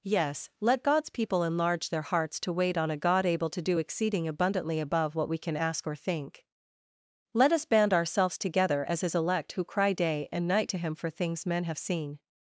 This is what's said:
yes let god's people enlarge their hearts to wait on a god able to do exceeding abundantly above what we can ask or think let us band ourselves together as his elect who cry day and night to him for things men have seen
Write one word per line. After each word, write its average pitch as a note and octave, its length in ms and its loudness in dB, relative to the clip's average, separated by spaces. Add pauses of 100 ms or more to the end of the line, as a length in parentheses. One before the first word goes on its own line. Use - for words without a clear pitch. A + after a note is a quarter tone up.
yes E3+ 460 -2 (100)
let B3 240 2
god's D4+ 280 2
people G3 320 0
enlarge E3+ 460 0
their D#3 120 -2
hearts D#3+ 400 -2
to F#3+ 100 -4
wait F3+ 240 0
on D#3+ 140 0
a D3+ 80 -2
god F3+ 280 2
able E3+ 260 0
to F3+ 100 -6
do F3 180 2
exceeding F3 500 -2
abundantly D#3+ 520 0
above D#3 340 0
what D#3 140 0
we D#3+ 100 -2
can D#3 200 -4
ask E3 280 -4
or D3+ 100 -4
think D#3 500 -6 (880)
let C4 180 6
us D#4+ 140 2
band G#3+ 280 4
ourselves F3+ 440 2
together E3 500 0
as E3+ 140 -2
his E3+ 120 0
elect E3+ 400 0
who F3+ 120 -2
cry G3+ 260 0
day D#3+ 400 -2
and F3 160 -2
night G3 220 2
to F#3 80 -4
him E3 160 -2
for E3 160 -4
things E3+ 380 -4
men F3 160 0
have E3 160 -4
seen D3+ 400 -4 (220)